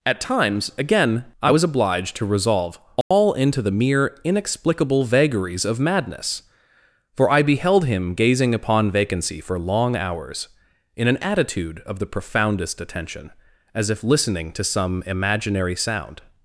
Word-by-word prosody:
At - - 0
times, 105 - 0
again, 130 - +2 0.2
I - - +6
was 155 +3 +5
obliged 95 - 0
to 110 - -3
resolve 100 -4 0 0.2
all 200 +10 +3
into 135 +1 +1
the 100 -3 -1
mere 135 +6 +1
inexplicable 165 -6 0
vagaries 110 -9 +2
of 115 +4 -2
madness, 175 +6 -1 0.7
for 130 - +4
I 145 +1 +6
beheld 165 +5 +3
him 90 -7 -2
gazing 120 +4 +3
upon 110 -2 +1
vacancy 95 -6 -1
for 90 +4 -6
long 110 +8 0
hours, 90 -6 -6 0.5
in 120 +1 +1
an 130 +2 +4
attitude 100 - -2
of 105 -3 -9
the - - -3
profoundest 105 -5 -2
attention, - - -10 0.4
as 110 -1 -1
if 110 0 -3
listening 110 - +1
to 105 - -5
some 90 -1 -1
imaginary 95 -1 -1
sound. - - -4
110 Hz, 145 wpm, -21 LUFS, 95-140 Hz, 0.7 s, I